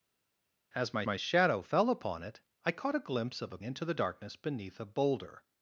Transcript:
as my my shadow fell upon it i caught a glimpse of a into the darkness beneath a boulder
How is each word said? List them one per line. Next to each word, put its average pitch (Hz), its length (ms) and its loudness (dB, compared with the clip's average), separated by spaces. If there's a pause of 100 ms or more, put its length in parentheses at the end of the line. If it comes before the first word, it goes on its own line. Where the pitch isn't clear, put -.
(720)
as 127 200 0
my 107 120 0
my 101 100 2
shadow 156 460 4
fell 202 280 4
upon 98 320 -2
it 104 200 -10 (240)
i 170 60 4
caught 277 240 -4
a 294 40 0
glimpse 123 420 -2
of 101 100 -6
a 92 100 -10
into 131 220 -6
the 165 100 -2
darkness 104 440 -2
beneath 107 420 -8
a 113 60 -8
boulder 135 600 0 (160)